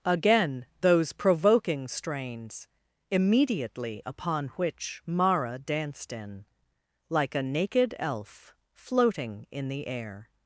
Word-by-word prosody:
Again 180 - +4 0.2
those 170 -5 +5
provoking 185 - +4
strains, 125 -6 -7 0.4
immediately 185 - +1
upon 150 +2 -4
which 170 +4 -5
Mara 175 -8 +2
danced 145 -1 -5
in, 100 -3 -11 0.6
like 150 -3 0
a 140 - +1
naked 190 - +1
elf - - -7 0.2
floating 190 - 0
in 135 -1 -6
the 140 +2 -6
air. 115 -4 -8
150 Hz, 105 wpm, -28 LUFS, 125-185 Hz, 0.6 s, those